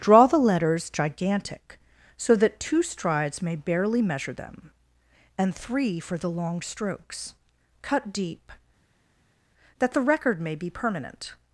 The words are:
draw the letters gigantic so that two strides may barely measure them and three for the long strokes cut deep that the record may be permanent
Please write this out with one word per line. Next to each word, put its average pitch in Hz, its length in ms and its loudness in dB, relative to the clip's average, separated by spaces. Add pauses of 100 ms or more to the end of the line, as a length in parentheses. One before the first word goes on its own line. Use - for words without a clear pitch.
draw 220 240 10
the 311 140 4
letters 170 500 2
gigantic - 880 -4 (380)
so - 200 4
that 208 220 2
two 311 220 0
strides 151 640 -2
may 170 120 -4
barely 185 460 0
measure 143 320 -4
them - 400 -16 (680)
and 190 160 0
three 233 460 -4
for 170 180 -6
the 175 120 -4
long 170 320 -6
strokes - 720 -10 (480)
cut 240 320 -4
deep 180 360 -8 (1300)
that 247 120 0
the 302 80 0
record 254 400 0
may 156 160 -6
be 175 140 -8
permanent 175 640 -8 (200)